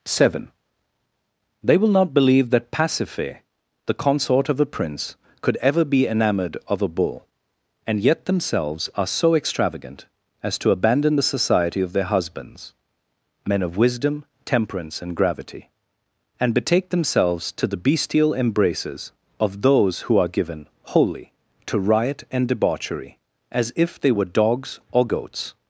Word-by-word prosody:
Seven, - - +2 1.1
They - - +6
will 215 +2 +3
not 190 -5 +3
believe 135 -2 +5
that 120 -1 +1
Pasiphae, 160 0 -2 0.4
the - - 0
consort 140 -1 +1
of 145 - 0
a 150 - +4
prince, 80 - -6 0.3
could - - 0
ever 160 +5 +3
be 135 -2 +2
enamored 105 -6 0
of - - -2
a - - +2
bull, - - -3 0.6
and 110 -2 -1
yet 155 - +2
themselves 80 - -1
are 100 - 0
so 165 - +2
extravagant 70 - -3 0.3
as - - -2
to - - +2
abandon 145 +10 +2
the 140 - +2
society 100 -10 +1
of 90 -1 -2
their 95 +1 0
husbands, 95 -3 -5 0.7
men 100 -1 0
of 85 -1 -4
wisdom, 125 +7 +1 0.2
temperance, 95 - -2
and 90 -1 -8
gravity, - - -3 0.7
and 120 -2 +1
betake 175 +9 +1
themselves 90 - +1
to - - -2
the - - -5
bestial 155 - +2
embraces 115 -5 -1 0.3
of 100 -1 -2
those 105 -9 +4
who 115 - +2
are 90 - +3
given 80 -4 -5
wholly - - 0 0.3
to - - -2
riot 110 +7 +1
and 125 -1 0
debauchery 125 - -3 0.3
as 120 -1 -1
if 170 +1 0
they 135 - +3
were 100 -4 +1
dogs 110 +8 0
or 125 0 +4
goats. 115 - -5
120 Hz, 145 wpm, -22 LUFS, 95-145 Hz, 1.1 s, They